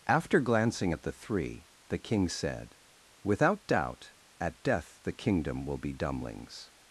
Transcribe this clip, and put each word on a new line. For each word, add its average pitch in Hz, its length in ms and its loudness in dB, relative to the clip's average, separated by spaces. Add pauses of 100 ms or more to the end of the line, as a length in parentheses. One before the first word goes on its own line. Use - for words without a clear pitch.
After 160 320 4
glancing 113 540 4
at 78 120 -2
the 80 100 -4
three, 73 560 -4 (200)
the 87 100 -4
King 98 300 0
said: 60 480 -6 (460)
"Without 151 440 2
doubt, 69 460 -2 (260)
at 85 240 -4
death - 400 -2
the 87 100 -4
kingdom 71 520 0
will 69 140 -4
be 71 140 -6
Dummling's." 64 800 -8 (200)